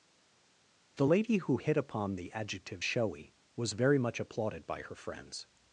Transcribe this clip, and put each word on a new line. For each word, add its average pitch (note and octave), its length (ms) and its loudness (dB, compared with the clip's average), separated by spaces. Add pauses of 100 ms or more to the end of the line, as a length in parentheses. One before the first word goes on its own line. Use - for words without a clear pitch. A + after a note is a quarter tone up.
(960)
The C#3 100 4
lady G3+ 340 4
who D3+ 200 2
hit D3+ 220 0
upon G#2 400 -2
the F2 160 -10
adjective G2+ 500 -8
"showy" F2+ 540 -2 (200)
was A#2 180 -4
very C3 260 6
much A#2+ 200 0
applauded G#2+ 460 -4
by D#2 180 -6
her - 120 -12
friends. C#2+ 500 -12 (280)